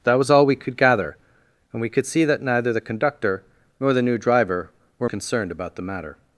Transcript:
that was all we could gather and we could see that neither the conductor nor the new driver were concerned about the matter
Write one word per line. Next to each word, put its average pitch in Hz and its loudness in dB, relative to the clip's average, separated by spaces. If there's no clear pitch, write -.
that 123 4
was 135 2
all 143 8
we 139 2
could 127 -10
gather 107 2
and 113 -6
we 113 -4
could 131 -2
see 160 0
that 147 0
neither 120 0
the 110 -2
conductor 110 -4
nor 135 0
the 127 2
new 123 0
driver 98 0
were 120 -2
concerned 104 -6
about 90 -10
the 90 -10
matter 90 -10